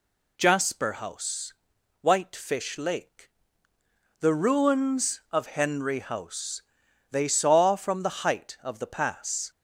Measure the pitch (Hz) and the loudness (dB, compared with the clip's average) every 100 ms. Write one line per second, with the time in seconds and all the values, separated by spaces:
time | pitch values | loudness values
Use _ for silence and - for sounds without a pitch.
0 | _ _ _ _ 180 190 - - 117 101 | _ _ _ _ 4 4 0 -2 -4 -4
1 | 104 - - - - _ _ _ _ _ | -12 -10 -10 -8 -12 _ _ _ _ _
2 | 147 190 180 - - 131 - - 156 160 | 2 2 2 -14 -6 -4 -4 -6 -4 -6
3 | - _ _ _ _ _ _ _ _ _ | -8 _ _ _ _ _ _ _ _ _
4 | _ _ 160 156 208 285 285 269 269 262 | _ _ 2 2 2 4 4 4 0 0
5 | - - _ 160 139 - 147 147 135 131 | -2 -6 _ -4 -2 -2 -2 -2 -4 -6
6 | - 113 82 - - - _ _ _ _ | -6 -8 -8 -12 -10 -12 _ _ _ _
7 | _ 139 143 - 151 160 185 196 - 185 | _ -4 0 2 6 6 6 2 -2 -2
8 | 185 - 175 107 - - 131 110 120 - | -4 -2 -2 -2 -6 -12 -10 -8 -10 -4
9 | 139 - - - - _ | -4 -4 -8 -8 -8 _